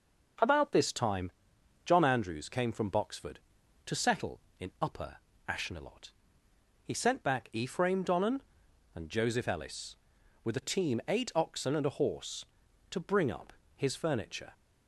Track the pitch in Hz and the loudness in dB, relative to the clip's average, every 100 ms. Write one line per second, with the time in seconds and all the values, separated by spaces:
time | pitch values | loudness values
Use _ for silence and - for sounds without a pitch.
0 | _ _ _ - 233 294 285 170 - - | _ _ _ 2 6 6 6 4 2 0
1 | 117 98 90 _ _ _ _ _ - 175 | 0 0 -4 _ _ _ _ _ 4 6
2 | 143 127 95 78 - - 120 - 104 107 | 6 4 0 -6 -6 -2 -2 0 0 0
3 | 98 - 82 - _ _ _ _ - 156 | -2 -8 -12 -14 _ _ _ _ -8 0
4 | - 196 85 62 _ _ 92 _ 156 - | 0 0 -4 -8 _ _ -12 _ -4 -4
5 | 73 - _ _ - - - 85 67 - | -12 -12 _ _ -8 -6 -6 -10 -12 -18
6 | - _ _ _ _ _ _ _ - - | -20 _ _ _ _ _ _ _ -8 0
7 | 240 262 143 127 - 113 123 - 180 190 | 0 2 0 -2 -2 -4 -4 2 2 2
8 | 185 175 208 269 - - _ _ _ 87 | 2 2 2 -2 -6 -20 _ _ _ -12
9 | 80 113 117 117 117 87 69 - - - | -4 0 0 0 -2 -4 -4 -10 -12 -16
10 | _ _ _ _ 113 117 - - 165 117 | _ _ _ _ -4 -4 -2 0 2 0
11 | - 208 247 160 160 - 131 151 139 - | 0 -2 0 0 0 -2 -2 0 0 0
12 | 127 73 - - - _ _ _ _ 190 | 0 0 -8 -12 -14 _ _ _ _ -8
13 | - 196 143 82 - - _ - 139 - | 0 2 2 -2 -12 -20 _ -4 -2 0
14 | 165 127 82 - - - _ _ | 0 0 -2 -10 -12 -20 _ _